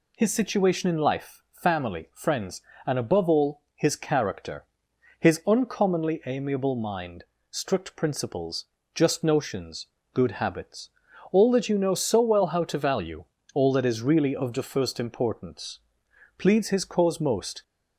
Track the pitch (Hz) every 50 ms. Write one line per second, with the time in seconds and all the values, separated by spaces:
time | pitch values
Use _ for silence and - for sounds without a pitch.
0 | _ _ _ - 226 202 - - 196 - - 208 185 190 175 - - 180 170 156
1 | 151 131 92 85 - - - _ _ _ _ - - 180 165 156 135 113 90 82
2 | - _ _ - - 170 151 123 101 92 - - _ _ - - - 139 127 127
3 | 120 110 180 208 185 165 160 151 147 143 151 _ _ _ _ _ - 151 - -
4 | - - 151 135 113 95 90 - - - 76 73 _ _ _ _ _ _ _ _
5 | _ _ _ _ - 165 160 160 _ 202 214 247 262 - - - 208 190 175 165
6 | 160 160 160 156 - 127 131 139 139 143 139 135 131 139 131 120 110 104 101 92
7 | 90 87 87 87 - _ _ _ _ _ - - - - 196 185 185 - _ -
8 | - 156 139 - - 107 - 90 85 82 82 - - _ _ _ _ _ _ -
9 | 160 160 - - - 160 151 151 143 - - 95 85 82 78 - - _ _ _
10 | _ _ _ 127 127 117 101 - 113 98 90 82 76 _ - - - _ _ _
11 | _ _ - - - - - 185 214 247 240 247 - - 214 202 190 190 185 -
12 | - - - 233 240 226 214 208 190 156 156 175 165 - - 147 139 139 135 113
13 | 85 80 80 80 - _ _ _ _ - _ 143 135 135 131 135 123 127 117 110
14 | 113 135 160 165 147 135 143 180 143 123 113 135 123 - - 139 131 117 - -
15 | 120 117 - - 131 113 101 - - 85 82 - - - - - _ _ _ _
16 | _ _ _ _ - _ _ - - 180 214 226 202 - 196 190 - _ - -
17 | 175 170 160 - 151 143 113 90 82 - - - _ _ _ _ _ _ _